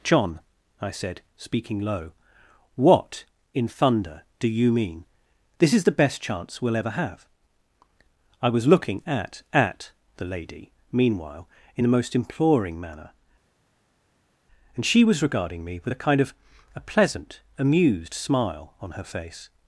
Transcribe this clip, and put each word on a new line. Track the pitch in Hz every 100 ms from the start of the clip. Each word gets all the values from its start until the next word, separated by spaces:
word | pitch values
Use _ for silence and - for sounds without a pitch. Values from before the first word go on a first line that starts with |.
'John,' | - 160 95 80 _ _ _ _
I | 101
said, | - 95 87 _ _
speaking | - 120 - 104
low, | 104 98 80 _ _ _ _ _ _ -
'what | 143 170 - - - _ _
in | 139 113
thunder | - 139 113 87 76 _ _
do | 117
you | 113 120
mean? | 117 101 82 - _ _ _ _ _
This | 160
is | 220
the | 175 -
best | 143 -
chance | - 92 85 -
we'll | 120 113
ever | 107
have.' | 110 135 - _ _ _ _ _ _ _ _ _ _ _ _
I | 120
was | 117 120
looking | 180 - 98 -
at | 131 87 - _
at | 151 110 - - _ _ -
the |
lady | 90 92 78 76 - _ _
meanwhile | 123 127 101 76 76 - _ _
in | -
the | 120
most | 123 120
imploring | 127 113 - 160 139 95 82
manner, | 85 78 80 _ _ _ _ _ _ _ _ _ _ _ _ _ _ _ _
and | -
she | - 233
was | 226 156
regarding | 156 110 85 85
me | 85 87
with | -
a | - -
kind | 139
of | 131 - _ - _
a | -
pleasant, | - - 185 - 73 - _ -
amused | 139 160 165 92 82
smile | - - 135 107 76 76 _
on | 95
her | 92
face. | 90 95 82 - - _